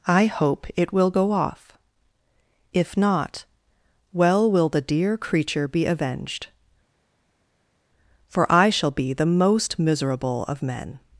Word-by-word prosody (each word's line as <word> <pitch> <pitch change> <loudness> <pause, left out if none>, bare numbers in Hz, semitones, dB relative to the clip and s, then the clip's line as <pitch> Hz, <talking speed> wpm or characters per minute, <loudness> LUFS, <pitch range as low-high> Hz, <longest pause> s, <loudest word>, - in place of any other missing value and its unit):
I 185 +4 +5
hope 155 -10 -1
it 175 -2 0
will 185 -1 +3
go 190 +2 +1
off. 200 - -3 1.0
If 180 +1 -1
not, 200 -1 0 0.7
well 185 +5 +3
will 175 -4 +3
the 150 -1 -1
dear 160 +10 -1
creature 155 -7 -2
be 165 +4 -1
avenged; 155 -6 -4 1.8
for - - 0
I 175 +5 +7
shall 155 -8 0
be 135 -1 -3
the 155 +4 -1
most 185 +6 +2
miserable 135 -6 -1
of 140 0 -8
men. 130 0 -8
170 Hz, 130 wpm, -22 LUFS, 145-190 Hz, 1.8 s, I